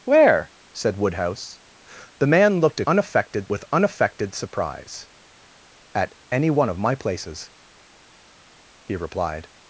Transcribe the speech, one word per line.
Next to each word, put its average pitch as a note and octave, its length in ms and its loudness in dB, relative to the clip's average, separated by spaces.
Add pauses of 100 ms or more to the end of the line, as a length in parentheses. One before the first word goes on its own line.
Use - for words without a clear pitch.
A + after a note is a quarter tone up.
'Where?' B3 480 4 (220)
said G2+ 240 -2
Woodhouse. F#2 640 -4 (600)
The C#3 80 2
man F#3 320 4
looked D#3 220 2
at G2 60 -2
unaffected A#2 640 -2
with G2+ 240 -6
unaffected A#2 640 0
surprise. C#2+ 720 -8 (880)
'At F#2 200 -2 (160)
any D3 180 0
one C#3 200 2
of F2 80 -6
My A2+ 180 -2
places,' F2 540 -8 (1400)
he G2+ 120 -6
replied. E2 520 -6 (200)